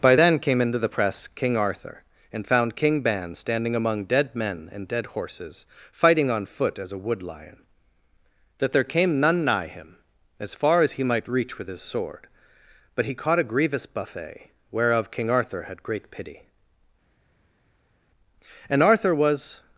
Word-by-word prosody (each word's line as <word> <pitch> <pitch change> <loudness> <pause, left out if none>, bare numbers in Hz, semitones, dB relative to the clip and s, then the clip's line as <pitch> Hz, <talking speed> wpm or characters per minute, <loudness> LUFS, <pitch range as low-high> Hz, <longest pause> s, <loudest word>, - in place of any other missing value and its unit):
By 130 -1 +8
then 160 +3 +7
came 135 -5 +1
into 120 0 0
the 115 -2 -1
press 100 -2 -2
King 125 -3 -2
Arthur, 105 -3 -3 0.3
and 110 -2 -7
found 120 -3 +2
King 150 0 +2
Ban 100 -9 -2
standing 115 0 -2
among 110 -2 -1
dead 130 +5 +1
men 95 -8 -5
and 100 -1 -11
dead 120 -2 -3
horses, - - -10 0.3
fighting 165 -5 +5
on 110 -4 -1
foot 95 - -3
as 95 -1 -9
a 100 - -7
wood 100 0 -4
lion, 80 -3 -14 1.0
that - - -1
there - - +5
came 165 -4 +2
none 165 +2 +3
nigh 95 - +1
him, - - -18 0.4
as - - -9
far 160 +4 +4
as 145 - +3
he 135 - -4
might 120 -3 -1
reach 125 -1 -2
with - - -10
his 90 -2 -9
sword, - - -7 0.7
but - - -1
he 135 - -5
caught 160 +6 +1
a - - +4
grievous 140 +2 -1
buffet; - - -11 0.2
whereof 115 -2 +1
King 115 -1 -4
Arthur 125 -1 0
had - - -13
great - - -7
pity. - - -14 2.3
And 140 +2 +4
Arthur 205 -4 +6
was 150 -2 0
120 Hz, 170 wpm, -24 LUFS, 110-145 Hz, 2.3 s, By